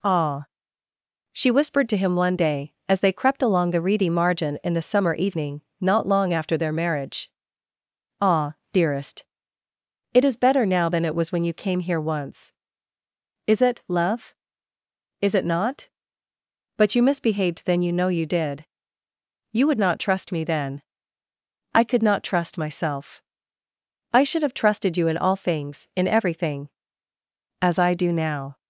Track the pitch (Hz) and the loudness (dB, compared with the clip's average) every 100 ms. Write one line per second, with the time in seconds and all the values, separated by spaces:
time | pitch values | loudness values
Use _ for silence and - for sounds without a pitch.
0 | 202 180 156 143 147 _ _ _ _ _ | 2 0 0 -4 -10 _ _ _ _ _
1 | _ _ _ - 254 240 302 277 247 196 | _ _ _ -2 2 2 2 -2 0 0
2 | 190 175 180 180 156 143 143 _ - 190 | 0 2 0 0 0 -2 -8 _ -2 2
3 | 196 - 262 269 240 185 175 170 175 208 | 2 2 -2 0 0 2 2 0 0 0
4 | 180 170 175 170 151 147 175 165 - 208 | 2 2 0 0 -4 -4 -2 -4 0 0
5 | 185 - 196 165 147 143 _ _ 185 214 | 0 0 -2 -2 -6 -8 _ _ 0 0
6 | - 196 190 165 - 160 156 156 170 151 | 2 0 2 -2 -2 -2 -2 -2 -2 -4
7 | 135 - - _ _ _ _ _ _ _ | -4 -8 -10 _ _ _ _ _ _ _
8 | _ _ 196 165 147 - _ 190 160 139 | _ _ 0 2 -2 -8 _ 0 2 0
9 | 143 - _ _ _ _ _ _ _ _ | -6 -14 _ _ _ _ _ _ _ _
10 | _ 247 269 233 247 269 208 185 170 170 | _ 2 2 2 2 2 2 2 0 0
11 | 165 165 165 175 170 - 196 180 175 165 | 0 -2 -2 -2 -2 -4 -4 -4 -2 -2
12 | 156 156 139 - - _ _ _ _ _ | -2 -4 -6 -12 -20 _ _ _ _ _
13 | _ _ _ _ - 214 247 240 - 175 | _ _ _ _ -2 2 2 0 -4 0
14 | 170 226 - _ _ _ _ _ _ _ | 0 -2 -8 _ _ _ _ _ _ _
15 | _ _ 202 190 170 170 214 285 - _ | _ _ 0 0 0 0 -2 -4 -18 _
16 | _ _ _ _ _ _ _ - 208 240 | _ _ _ _ _ _ _ 0 2 4
17 | 247 285 233 202 180 170 - 175 175 175 | 2 2 0 0 -2 -2 -2 0 0 0
18 | 185 170 160 175 151 143 - _ _ _ | 0 0 0 -2 -2 -6 -14 _ _ _
19 | _ _ _ _ _ 214 294 233 190 - | _ _ _ _ _ 0 2 2 0 0
20 | - 190 - 165 160 156 139 139 _ _ | -2 -2 -2 -6 -2 -2 -4 -8 _ _
21 | _ _ _ _ _ _ _ 220 233 240 | _ _ _ _ _ _ _ 2 2 2
22 | 214 202 - 180 170 - 151 - 160 139 | 2 0 0 -2 -2 -6 -6 -4 -4 -4
23 | - - _ _ _ _ _ _ _ _ | -10 -20 _ _ _ _ _ _ _ _
24 | _ 247 285 320 294 - 208 214 190 170 | _ 2 2 0 -2 2 0 2 -2 0
25 | 165 160 185 190 - 156 143 147 - - | 0 2 0 0 -2 -4 -6 -12 -8 -2
26 | 185 220 190 165 160 143 143 _ _ _ | 2 2 0 -2 -4 -4 -10 _ _ _
27 | _ _ _ _ _ _ 180 170 180 180 | _ _ _ _ _ _ 0 2 2 2
28 | 175 165 160 147 139 - | 0 0 -2 -6 -8 -14